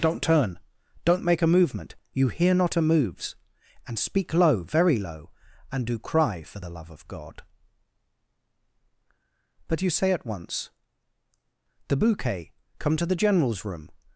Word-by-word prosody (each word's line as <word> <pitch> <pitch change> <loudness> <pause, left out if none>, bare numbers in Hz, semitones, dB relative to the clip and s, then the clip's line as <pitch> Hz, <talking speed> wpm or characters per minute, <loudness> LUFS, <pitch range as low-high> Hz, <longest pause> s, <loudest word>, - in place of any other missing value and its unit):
"Don't 160 +1 0
turn! 140 - +2 0.5
Don't 175 +2 +3
make 175 -1 +2
a - - +5
movement! 175 +1 +2 0.2
You 135 -1 +2
hear 180 - +2
not 180 -1 +2
a 170 - +3
moves! 155 - 0 0.5
And 120 -4 -5
speak 195 - -2
low, 160 - +4
very 160 - +3
low. 85 -7 -9 0.4
And 135 -3 -3
do 120 -1 -3
cry, 115 - 0
for 100 - -13
the 90 -3 -10
love 85 -1 -12
of 80 - -18
God!" - - -13 2.2
"But 165 +2 -2
you 185 - +1
say 190 +3 +2
at 170 - -5
once... 100 -6 -6 1.2
the 140 - +2
bouquet! 125 - -1 0.2
Come 150 +1 0
to 170 +1 -1
the 185 - +1
general's 165 - +1
room!" 85 -7 -9
150 Hz, 155 wpm, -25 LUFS, 105-175 Hz, 2.2 s, a